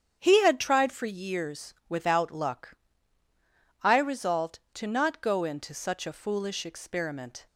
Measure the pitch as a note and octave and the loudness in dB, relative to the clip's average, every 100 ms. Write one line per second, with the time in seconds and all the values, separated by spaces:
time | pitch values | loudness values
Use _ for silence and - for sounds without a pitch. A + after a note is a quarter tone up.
0 | _ _ F4 G4+ G4 C4 - C4+ C4+ - | _ _ 6 8 6 4 2 4 4 -2
1 | A3+ F#3 F#3+ F#3 D#3 D3 - _ _ E3+ | -8 -6 -6 -4 -4 -8 -16 _ _ -2
2 | E3+ E3 E3+ D#3 D3 B2 - _ _ _ | 2 2 2 -2 -4 -4 -16 _ _ _
3 | _ _ _ _ _ _ _ _ G3 B3 | _ _ _ _ _ _ _ _ 4 4
4 | C#4+ C4 F#3 E3+ E3 - _ - G#3+ A#3 | 2 -4 -2 -2 -2 -10 _ -10 -4 -2
5 | D#4 - A3 G3 E3 D3 - C#3+ - F3+ | -2 -2 -2 0 -2 -6 -10 -8 -6 -6
6 | E3 - G#3 G3+ G3 G3 E3+ - - F3+ | -8 -8 -6 -4 -4 -8 -10 -12 -8 -6
7 | E3 C#3 B2 - - | -6 -8 -12 -16 -20